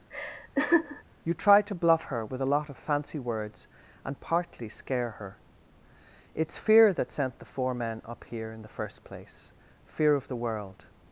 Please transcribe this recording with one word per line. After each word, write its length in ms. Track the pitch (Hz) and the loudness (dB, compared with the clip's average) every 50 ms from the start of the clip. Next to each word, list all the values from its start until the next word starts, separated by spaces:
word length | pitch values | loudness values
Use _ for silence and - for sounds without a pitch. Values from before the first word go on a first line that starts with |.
| _ _ - - - - - - - - - 277 - - 339 330 - - 285 - - - - - - | _ _ -12 -10 -10 -10 -12 -14 -18 -4 -2 -2 2 4 4 4 4 0 -14 -16 -18 -20 -20 -8 -4
You 80 | 160 | -4
try 300 | 165 - - 202 202 208 | -2 2 6 6 6 6
to 120 | 202 - 196 | 6 2 -4
bluff 300 | 170 175 165 165 156 - | 2 4 4 4 4 2
her 200 | - 143 117 110 | -4 -4 -4 -2
with 160 | 107 131 127 | -2 -2 -2
a 120 | 135 135 | 2 2
lot 160 | 139 147 151 - | 2 2 0 -4
of 80 | 139 | -12
fancy 420 | - - - 147 147 143 - - 147 | -10 -2 -2 0 0 0 -4 -6 -4
words 500 | 120 123 113 110 107 107 - - - - - - - - - - - | -4 -2 -2 -2 -4 -4 -6 -10 -12 -12 -14 -20 -20 -20 -20 -10 -8
and 140 | - 139 - | -8 -8 -8
partly 500 | - - 165 175 180 - - - 120 107 | -2 0 0 0 0 -4 -10 -10 -8 -6
scare 440 | - - - - 135 123 123 117 | -6 -8 -2 -2 0 0 0 -2
her. 280 | 107 - 107 95 110 - _ - - - _ _ - - - - - - - - - - - - - | -4 -8 -10 -10 -10 -14 _ -20 -20 -20 _ _ -20 -20 -20 -20 -20 -20 -20 -20 -20 -20 -20 -10 -4
It's 240 | - 160 - - - | -4 -2 -2 -2 -4
fear 340 | - - 214 220 226 208 175 | 2 6 8 8 8 8 6
that 160 | - 127 - | 2 -2 -2
sent 280 | - - 139 127 - - | 0 -2 -2 -2 -2 -10
the 60 | 143 | -18
four 300 | - - - 127 127 123 | -10 -4 -2 -2 -2 0
men 260 | 123 120 113 113 110 - | -2 -2 -4 -4 -6 -8
up 200 | 117 117 - - | -10 -12 -12 -10
here 260 | - 120 113 113 110 | -8 -6 -6 -6 -6
in 120 | 113 110 | -8 -10
the 120 | 110 107 - | -12 -12 -6
first 300 | - 107 101 - - _ | -6 -6 -6 -6 -10 _
place 480 | - 98 95 95 - - - - - - - - - - _ - | -12 -12 -12 -12 -12 -12 -12 -12 -14 -16 -20 -20 -20 -20 _ -20
fear 300 | - - - 156 151 147 | -14 -2 2 2 2 2
of 140 | 139 - - | 2 0 -6
the 80 | 127 | -6
world. 520 | 117 120 117 113 107 104 95 98 - - - - - - - | -4 -2 -2 -2 -4 -6 -10 -14 -16 -20 -20 -20 -20 -20 -20